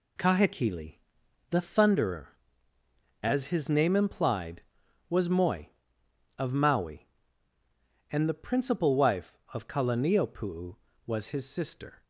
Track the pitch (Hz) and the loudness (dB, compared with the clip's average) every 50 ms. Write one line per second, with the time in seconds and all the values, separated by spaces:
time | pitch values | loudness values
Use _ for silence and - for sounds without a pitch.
0 | _ _ _ - - 180 185 185 208 - - - 127 107 90 82 78 78 - _ | _ _ _ 0 2 2 4 4 2 2 2 -2 -2 -2 -2 -4 -10 -12 -16 _
1 | _ _ _ _ _ _ _ _ _ _ - 175 175 - - - 214 208 202 160 | _ _ _ _ _ _ _ _ _ _ -2 -2 -2 0 4 4 4 6 4 2
2 | 113 95 90 78 65 - _ _ _ _ _ _ _ _ _ _ _ _ _ _ | 0 -2 -2 -8 -12 -18 _ _ _ _ _ _ _ _ _ _ _ _ _ _
3 | _ _ _ _ - 113 127 143 135 - 175 165 139 151 151 151 156 170 190 202 | _ _ _ _ -2 -2 0 0 -2 -2 -2 -2 0 2 2 2 2 2 2 2
4 | 202 196 - - 175 135 110 92 85 82 85 - _ _ _ _ _ _ _ _ | 0 0 -2 0 0 0 0 0 -4 -8 -10 -14 _ _ _ _ _ _ _ _
5 | _ _ 170 180 180 175 180 180 185 156 98 78 78 _ _ _ _ _ _ _ | _ _ 0 0 2 2 2 2 2 0 0 -4 -8 _ _ _ _ _ _ _
6 | _ _ _ _ _ _ _ - 131 127 131 143 143 151 139 110 90 80 76 - | _ _ _ _ _ _ _ -6 -4 -2 0 2 2 2 2 2 -2 -4 -10 -14
7 | _ _ _ _ _ _ _ _ _ _ _ _ _ _ _ _ _ _ _ _ | _ _ _ _ _ _ _ _ _ _ _ _ _ _ _ _ _ _ _ _
8 | _ _ - 147 156 160 156 - - - 254 254 247 - 240 - 175 147 131 135 | _ _ -2 0 0 0 -2 -4 -4 -2 -2 0 0 0 0 2 2 2 4 4
9 | 143 123 101 92 - - - _ _ _ - 117 - - - 147 131 123 120 117 | 4 4 2 0 -6 -12 -20 _ _ _ -10 -10 -10 -4 -4 -2 0 0 0 0
10 | 131 165 202 202 139 110 - - 117 98 82 82 87 90 - _ _ _ _ _ | 2 2 2 2 0 -2 -4 -8 -8 -6 -6 -8 -10 -12 -12 _ _ _ _ _
11 | _ - 113 110 104 - - 139 127 - - - 160 - - _ - - - - | _ -6 -4 -4 -4 -6 -6 -6 -6 -6 -6 -4 -6 -6 -8 _ -16 -18 -18 -20
12 | _ | _